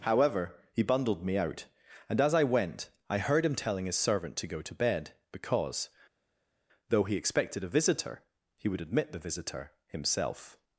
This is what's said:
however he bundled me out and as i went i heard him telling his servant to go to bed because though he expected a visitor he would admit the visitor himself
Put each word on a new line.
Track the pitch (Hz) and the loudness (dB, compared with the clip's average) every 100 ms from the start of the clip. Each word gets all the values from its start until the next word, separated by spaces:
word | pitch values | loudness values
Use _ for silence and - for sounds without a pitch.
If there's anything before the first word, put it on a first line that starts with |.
however | 120 113 143 101 87 - _ | 4 4 4 2 -4 -8 _
he | - | 0
bundled | 104 131 120 90 | 2 2 2 0
me | 90 98 | 0 0
out | 82 - - _ _ - - | 0 -4 -14 _ _ -20 -2
and | 113 | 2
as | 143 | 4
i | 160 | 4
went | 139 120 90 - - _ _ | 4 4 2 -6 -14 _ _
i | 101 | -2
heard | 98 151 | 2 2
him | 160 139 | 2 0
telling | 113 95 92 | -2 -2 -2
his | 90 | -2
servant | - 101 85 - | 0 0 -2 -8
to | 87 | -6
go | 82 | -8
to | - | -8
bed | - 120 87 76 _ _ | -2 0 0 -6 _ _
because | - - 117 73 - - _ - _ _ _ _ _ _ _ _ | -14 -2 0 0 -6 -10 _ -20 _ _ _ _ _ _ _ _
though | 107 | 2
he | 101 98 | 4 0
expected | - - 80 104 | 0 -2 -2 -6
a | 90 | 0
visitor | 127 165 151 - - _ _ _ _ | 2 2 0 -4 -10 _ _ _ _
he | 107 | -2
would | 92 | -2
admit | 80 120 - | 0 0 0
the | 85 85 | -8 -8
visitor | 87 - 69 71 _ _ | -8 -8 -10 -12 _ _
himself | 80 71 - 69 - - - _ | -6 -2 0 -2 -4 -14 -20 _